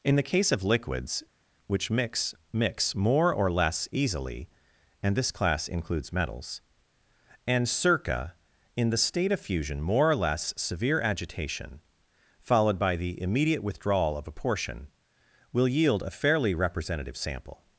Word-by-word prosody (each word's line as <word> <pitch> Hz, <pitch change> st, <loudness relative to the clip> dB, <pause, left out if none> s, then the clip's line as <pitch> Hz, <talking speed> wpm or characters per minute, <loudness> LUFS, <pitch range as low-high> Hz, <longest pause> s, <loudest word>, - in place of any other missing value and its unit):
In 140 Hz, 0 st, +4 dB
the 140 Hz, -1 st, +1 dB
case 195 Hz, +2 st, +4 dB
of 95 Hz, -, +1 dB
liquids, 65 Hz, -, 0 dB, 0.5 s
which 100 Hz, 0 st, -1 dB
mix 120 Hz, 0 st, 0 dB, 0.2 s
mix 110 Hz, -4 st, +1 dB
more 140 Hz, -, +4 dB
or 95 Hz, -3 st, +1 dB
less 85 Hz, -1 st, +1 dB
easily 95 Hz, -, -2 dB, 0.5 s
and 100 Hz, 0 st, +1 dB
this 130 Hz, -, +1 dB
class 80 Hz, -6 st, 0 dB
includes 85 Hz, -2 st, -5 dB
metals, -, -, -4 dB, 0.9 s
and 125 Hz, -1 st, +3 dB
circa, 120 Hz, -, +2 dB, 0.4 s
in 120 Hz, -1 st, +2 dB
the 115 Hz, -, 0 dB
state 175 Hz, -, +3 dB
of 200 Hz, -, +1 dB
fusion 75 Hz, -6 st, -4 dB
more 120 Hz, -, +4 dB
or 155 Hz, -, +5 dB
less 85 Hz, -, -1 dB
severe -, -, 0 dB
agitation, -, -, -4 dB, 0.6 s
followed 105 Hz, -3 st, +3 dB
by 95 Hz, -3 st, +2 dB
the 90 Hz, +1 st, -5 dB
immediate 135 Hz, -, +1 dB
withdrawal 95 Hz, -6 st, 0 dB
of 75 Hz, +1 st, -9 dB
a -, -, -9 dB
portion, 75 Hz, -1 st, -4 dB, 0.6 s
will 125 Hz, +1 st, +3 dB
yield 145 Hz, +3 st, +3 dB
a -, -, -7 dB
fairly 145 Hz, -, +2 dB
representative 80 Hz, -, -3 dB
sample. -, -, -7 dB
105 Hz, 145 wpm, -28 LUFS, 85-130 Hz, 0.9 s, or